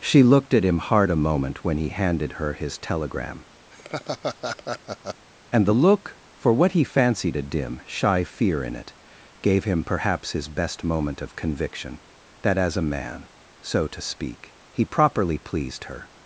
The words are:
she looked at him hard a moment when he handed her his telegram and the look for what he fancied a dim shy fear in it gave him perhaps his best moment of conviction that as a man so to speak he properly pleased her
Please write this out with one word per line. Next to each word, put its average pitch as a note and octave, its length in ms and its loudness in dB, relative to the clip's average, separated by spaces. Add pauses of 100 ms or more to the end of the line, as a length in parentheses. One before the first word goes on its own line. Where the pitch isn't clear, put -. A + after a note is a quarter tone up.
she C#3+ 200 8
looked C3+ 320 6
at G2 100 4
him F2 140 4
hard G2+ 320 2
a E2+ 40 4
moment D2+ 480 0
when D#2+ 140 0
he D#2 120 -2
handed E2 440 -2
her D2+ 200 -4
his D2 260 -8
telegram C#2+ 680 -6 (2000)
and A2 140 2
the G#2 80 4
look F3 460 2 (160)
for B2 180 2
what D#3+ 200 4
he D#3+ 120 2
fancied A2 520 0
a C#2+ 60 -2
dim C2+ 440 -6
shy F#2+ 360 0
fear E2+ 400 -2
in A#1+ 140 -6
it - 180 -16 (460)
gave G2 240 2
him F2 180 0
perhaps F2+ 500 -2
his D2+ 160 -4
best E2 360 -4
moment D#2 380 -2
of - 120 -10
conviction D2 680 -6 (420)
that F#2+ 160 2
as F2+ 180 0
a E2+ 60 0
man C#2+ 480 -6 (320)
so E2+ 260 0
to - 140 -12
speak - 540 -10 (160)
he A2+ 120 0
properly G2 540 2
pleased C#2 460 -6
her - 260 -14 (160)